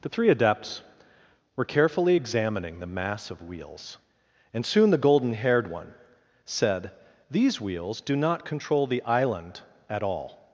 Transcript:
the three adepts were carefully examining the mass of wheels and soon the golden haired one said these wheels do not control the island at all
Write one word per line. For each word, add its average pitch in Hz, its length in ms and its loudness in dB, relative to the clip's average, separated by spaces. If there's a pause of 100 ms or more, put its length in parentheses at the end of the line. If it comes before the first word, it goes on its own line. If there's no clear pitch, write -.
the 147 80 -8
three 226 200 2
adepts 113 520 2 (720)
were 127 100 -2
carefully 175 500 2
examining 107 680 -2
the 87 60 -10
mass 92 440 -6
of 85 120 -12
wheels 80 560 -14 (560)
and 113 120 -4
soon 214 240 6
the 170 80 6
golden 131 360 4
haired 113 360 2
one 82 240 -12 (520)
said 98 460 -2 (380)
these 220 300 2
wheels 92 400 -6
do 139 160 -2
not 160 300 0
control 147 400 -2
the 123 180 -2
island 117 580 -2 (260)
at 104 140 -4
all 85 520 -6